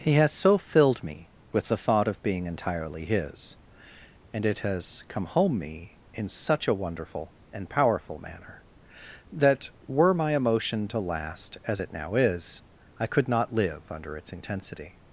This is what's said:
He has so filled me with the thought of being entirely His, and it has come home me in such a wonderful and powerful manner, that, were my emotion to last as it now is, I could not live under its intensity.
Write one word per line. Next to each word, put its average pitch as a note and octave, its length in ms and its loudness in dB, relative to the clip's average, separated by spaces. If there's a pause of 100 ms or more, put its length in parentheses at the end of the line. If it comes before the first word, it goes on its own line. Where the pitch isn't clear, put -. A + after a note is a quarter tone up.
He D#3 100 2
has D3 200 6
so G3 240 6
filled C#3+ 460 4
me D#2+ 260 -12 (220)
with G#2+ 160 0
the A2+ 100 0
thought G#2+ 300 4
of G#2 160 -4
being F2+ 240 -2
entirely D#2+ 580 -6
His, D#2+ 520 -4 (760)
and A2 140 -2
it G#2 120 0
has F#2+ 480 -4
come - 180 -4
home D#3+ 340 2
me D#2+ 400 -10 (120)
in G#2+ 160 -6
such - 400 0
a B2 60 2
wonderful E2 600 -6 (180)
and G2 160 -8
powerful A2+ 480 0
manner, E2+ 480 -16 (680)
that, C#3 380 4 (160)
were E3 300 4
my D#3 200 0
emotion A2+ 520 2
to A2+ 120 -4
last D#2+ 680 -6
as G2 160 -2
it F#2 120 -6
now E2 240 -8
is, G#2 480 0 (380)
I A2+ 60 0
could C3 200 0
not A#2 240 0
live F2+ 400 -2
under D#2 260 -10
its - 140 -8
intensity. E2+ 680 -10 (120)